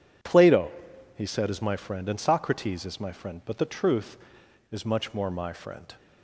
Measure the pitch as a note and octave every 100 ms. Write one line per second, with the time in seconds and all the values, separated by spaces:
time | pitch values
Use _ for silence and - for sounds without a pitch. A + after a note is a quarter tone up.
0 | _ _ - F3 F3 A#2 E2 - - -
1 | - - G#2 - G2+ G2 G#2+ G2 - F#2+
2 | F#2 G#2 - E3 - C3 A2 F2 F#2 -
3 | G2 F2+ G2 F2 - A2 - - F#3+ A#2+
4 | - - - - - _ _ G#2 A2 A2
5 | - G#2+ G2 F2+ F2 E2 - - E2+ -
6 | _ _